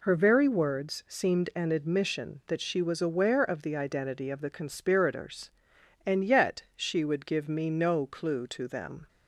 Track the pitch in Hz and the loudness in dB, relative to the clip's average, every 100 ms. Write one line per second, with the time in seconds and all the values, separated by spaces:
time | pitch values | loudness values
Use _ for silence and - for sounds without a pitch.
0 | 202 170 202 247 285 208 147 135 151 - | 2 4 6 6 6 2 0 -2 -6 -10
1 | _ - 185 180 175 180 170 160 151 185 | _ -2 2 2 0 -2 -2 0 0 0
2 | 190 - 120 143 - 165 - 185 170 165 | 0 -4 -8 -12 -6 -6 -2 -2 -2 0
3 | 170 165 202 262 269 165 156 147 143 143 | 0 2 2 2 0 -2 -4 -4 -2 -4
4 | 135 131 135 139 147 - 151 - - 190 | -4 -6 -6 -6 -8 -6 -10 -4 2 4
5 | 170 127 - - - _ _ _ _ _ | 4 0 -12 -14 -18 _ _ _ _ _
6 | - 196 196 262 123 - _ - - 175 | 0 0 4 4 4 -2 _ -10 -4 -2
7 | 151 147 - 156 147 156 160 160 170 170 | 0 -2 0 -2 0 -2 0 2 2 2
8 | 135 - 165 135 123 - 123 127 92 139 | -2 -4 -2 -2 -4 -8 -6 -6 -8 -10
9 | - _ | -16 _